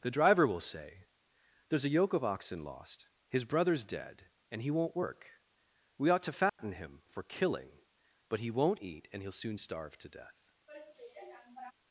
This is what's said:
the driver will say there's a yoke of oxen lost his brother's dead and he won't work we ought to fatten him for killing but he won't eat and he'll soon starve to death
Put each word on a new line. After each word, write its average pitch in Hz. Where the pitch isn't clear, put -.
the 123
driver 170
will 87
say -
there's 143
a 143
yoke 190
of 135
oxen 95
lost 71
his 127
brother's 156
dead 67
and 117
he 143
won't 165
work -
we 147
ought 180
to -
fatten 147
him 85
for -
killing 85
but 110
he 117
won't 131
eat 78
and 98
he'll 98
soon 110
starve 80
to -
death -